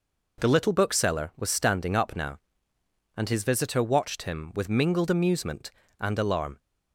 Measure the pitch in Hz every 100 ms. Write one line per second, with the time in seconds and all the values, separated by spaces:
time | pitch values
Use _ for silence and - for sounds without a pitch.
0 | _ _ _ - 117 156 - 170 196 -
1 | 92 80 78 - 101 - 117 95 87 104
2 | - 90 71 69 _ _ _ _ _ _
3 | _ - 107 117 113 127 113 127 117 139
4 | - - - 82 78 101 95 110 156 175
5 | 170 175 175 180 - 73 - _ _ _
6 | 101 104 104 87 73 71 _ _ _